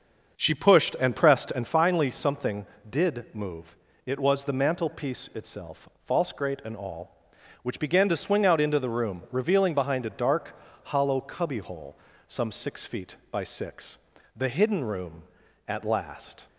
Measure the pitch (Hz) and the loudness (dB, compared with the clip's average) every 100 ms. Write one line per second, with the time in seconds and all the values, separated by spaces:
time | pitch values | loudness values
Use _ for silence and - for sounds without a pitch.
0 | _ _ _ - - 151 - 180 - - | _ _ _ -4 -2 2 6 6 6 0
1 | 127 - 160 135 - 131 117 160 175 180 | -2 6 6 6 2 -6 0 2 2 2
2 | 139 - 143 139 120 101 101 - 110 123 | 0 0 -2 0 -4 -4 -10 -20 -6 0
3 | 175 123 - 107 101 82 82 - _ _ | 0 -2 -10 -6 -6 -6 -14 -20 _ _
4 | - 139 139 139 - 131 143 175 160 - | -6 0 2 2 0 0 0 0 -4 -4
5 | 143 123 - 113 - 101 82 80 - _ | -6 -6 -8 -10 -10 -12 -12 -14 -20 _
6 | _ 131 175 - 139 139 113 107 98 82 | _ 0 0 -2 -4 -4 -8 -8 -8 -8
7 | 85 _ _ _ - - 123 - 147 180 | -12 _ _ _ -20 -8 -8 -4 2 4
8 | 202 170 - 202 196 160 151 147 127 117 | 4 0 2 4 4 4 4 2 0 0
9 | 110 90 - 127 127 196 190 143 135 131 | -2 -4 -4 -2 2 4 4 2 0 0
10 | 117 - 123 160 - - - - - 143 | -2 0 2 2 -2 -20 -20 -20 -2 0
11 | 139 135 - - 165 120 92 85 71 - | 2 0 -4 -4 -4 -4 -6 -12 -12 -16
12 | - _ _ - 113 - 143 - - 110 | -20 _ _ -4 -4 -2 -8 -8 -8 -8
13 | 92 - _ 104 92 - 90 - - - | -8 -16 _ -6 -6 -6 -8 -8 -16 -18
14 | _ - _ 113 131 127 214 196 117 95 | _ -20 _ -4 -4 2 2 2 -2 -4
15 | 90 82 76 _ _ _ - 110 107 107 | -6 -12 -20 _ _ _ -6 -4 0 0
16 | 82 71 - - - | -2 -14 -16 -18 -20